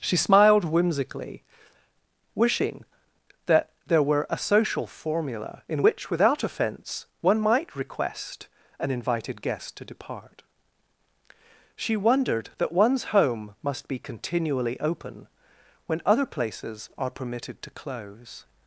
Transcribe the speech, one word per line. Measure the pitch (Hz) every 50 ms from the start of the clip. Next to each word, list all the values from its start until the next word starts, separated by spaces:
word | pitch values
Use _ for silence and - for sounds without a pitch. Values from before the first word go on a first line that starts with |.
She | - - 185
smiled | 165 - - 254 202 208 214 214 208 175
whimsically, | 156 156 170 175 180 156 139 131 - - - 123 - - - _ _ _ _ - _ _ _ _ _ _ _ _ _ _ _ _ _ _
wishing | 196 226 240 - - 160 117 - 135 127 _ _ _ _ _ _ _ _ _ _ _ _
that | - 160 156 - _ _ _ _
there | - 175 156
were | 143 143 147 143 147 -
a | 170
social | - - - 202 214 220 - - 151 120
formula | 98 - - - 156 151 165 160 139 117 107 107 - 50 - _ -
in | 156 143
which, | 147 196 - - - -
without | 180 147 190 233 285 - -
offence, | - - - 127 110 113 - - - - - - _ _ _
one | - 175 214 220
might | 214 214 226 269 339 - -
request | 139 135 135 - - 139 - - - - - - _ - _ _ _ _ _ _ -
an | - 135
invited | 131 123 113 127 120 117 - - 120 104
guest | - 131 110 95 - - _
to | - 123
depart. | - 110 _ - - 127 104 - - _ - _ _ _ _ _ _ _ _ _ _ _ _ _ _ _ _ _ _ - _ _ _ _ _ _ _ _
She | - - - 220
wondered | 208 190 220 254 277 262 156 120 113 110 - - -
that | 175 -
one's | 165 175 208 240 269 247 -
home | - - 208 165 131 120 110 107 104 - _
must | - 143 135 - - -
be | 139 127
continually | - - 120 101 - - 175 175 165 156 139 127 123 120 120 -
open, | - 156 170 _ - 117 117 110 110 _ _ _ _ _ _ _ _ _ _ _ _
when | - 160 147 -
other | - 214 269 277
places | - - 147 123 110 - - - 117 110 107 - - _
are | - 135 127
permitted | 127 - 135 123 123 120 - - 107 _
to | - 131
close. | _ - - 143 131 120 104 101 101 113 123 - - - - _ _ _ _